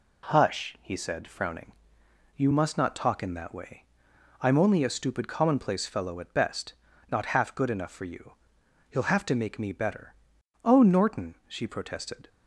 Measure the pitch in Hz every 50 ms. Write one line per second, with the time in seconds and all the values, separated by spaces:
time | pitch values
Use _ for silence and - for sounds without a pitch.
0 | _ _ _ _ - - - 156 135 - - - - - - - _ - 98 87
1 | - - 85 82 82 - - - 98 87 82 82 - - _ _ _ _ _ _
2 | _ _ _ _ _ _ _ - 139 139 143 147 156 156 - - 135 - - -
3 | - 127 107 - - 92 87 85 82 - - 90 87 - - - _ _ _ _
4 | _ _ _ _ _ _ _ _ - 131 135 147 180 214 202 170 135 120 - -
5 | - 135 120 - 113 - - - 160 165 147 131 - - 98 92 - - - 107
6 | 92 92 87 87 85 _ _ 147 113 - - - - - - _ _ _ _ _
7 | _ _ 131 110 - - - 135 117 - _ - 135 123 113 95 90 - - -
8 | 95 90 90 - - - - _ _ _ _ _ _ _ _ _ _ _ - 135
9 | - - 170 196 - - 139 120 110 101 - - 110 101 - - 110 104 - -
10 | - - _ _ _ _ _ _ _ _ _ _ - 233 247 277 247 190 175 185
11 | 202 220 - - 90 82 82 _ _ _ - - 120 101 - 104 92 - 90 -
12 | - - - - - _ _ _ _